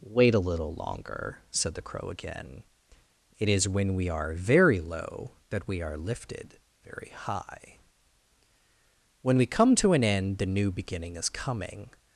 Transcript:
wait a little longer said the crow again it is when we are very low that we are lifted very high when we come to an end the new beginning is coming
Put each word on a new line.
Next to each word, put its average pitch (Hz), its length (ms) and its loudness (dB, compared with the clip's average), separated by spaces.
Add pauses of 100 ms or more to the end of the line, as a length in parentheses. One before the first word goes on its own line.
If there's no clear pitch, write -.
wait 117 320 6
a 110 60 4
little 82 340 -2
longer - 640 -8 (140)
said - 240 -2
the - 60 -8
crow - 280 -10
again - 540 -12 (760)
it 104 100 0
is 101 220 2
when 95 260 0
we 90 140 0
are 78 240 -4
very 113 480 4
low 82 500 -10 (200)
that 104 160 -6
we 92 140 -4
are 76 160 -6
lifted - 600 -10 (260)
very - 320 -14
high - 600 -10 (1400)
when 131 160 4
we 127 80 6
come 240 300 6
to 196 180 4
an 135 100 6
end 98 360 2
the 101 60 0
new 98 260 0
beginning 87 440 -8
is 85 140 -4
coming 101 640 -8 (240)